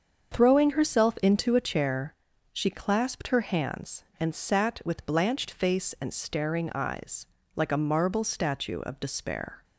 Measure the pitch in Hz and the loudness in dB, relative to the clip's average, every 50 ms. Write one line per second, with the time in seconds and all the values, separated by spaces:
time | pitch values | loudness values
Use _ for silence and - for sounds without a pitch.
0 | _ _ _ _ _ _ - - 233 247 269 285 294 294 285 302 302 - - 233 | _ _ _ _ _ _ 2 6 6 8 8 8 6 4 4 2 0 2 4 4
1 | 220 226 - - - 196 202 202 - 240 233 247 - - - 156 143 135 131 131 | 4 4 2 2 4 4 4 4 2 2 2 2 0 0 -2 0 0 0 -2 -2
2 | 135 151 _ _ _ _ _ _ _ _ _ - - 196 - - - - 202 214 | -4 -6 _ _ _ _ _ _ _ _ _ -4 -4 -4 -4 -2 -2 0 0 0
3 | 247 262 - _ - - - 247 220 - 196 165 139 - - - - - - - | 0 -2 -6 _ -4 0 0 0 2 0 -2 -2 0 -2 -6 -8 -10 -12 -12 -14
4 | _ _ _ _ 165 165 156 - - - 208 196 208 233 - - - 165 165 - | _ _ _ _ -2 -2 -2 -2 -2 0 2 2 0 0 -4 -6 -6 -6 -6 -4
5 | - - 151 165 180 214 262 294 - - - - - 185 185 185 - - - _ | -4 -2 0 2 2 0 -2 -4 -6 -10 -4 -2 0 0 0 0 -2 -6 -6 _
6 | - 123 - - - - - 151 151 156 165 170 165 160 - 135 127 120 - - | -6 -4 -4 -6 -6 -4 -4 -4 -2 -2 -2 -2 -2 -4 -4 -4 -4 -4 -6 -8
7 | - - - - - _ _ _ _ _ _ - 160 - 143 147 151 147 151 160 | -10 -12 -12 -12 -12 _ _ _ _ _ _ -4 -2 0 0 0 0 0 2 2
8 | 175 185 190 214 220 - - - 180 151 139 - - - 95 73 - - 135 - | 0 0 0 -2 -2 -2 -2 -2 -2 -2 -2 -4 -6 -6 -6 -6 -6 -8 -8 -8
9 | - 135 - - - - 76 52 - - - - _ _ _ | -6 -6 -6 -6 -4 -6 -6 -6 -6 -10 -12 -18 _ _ _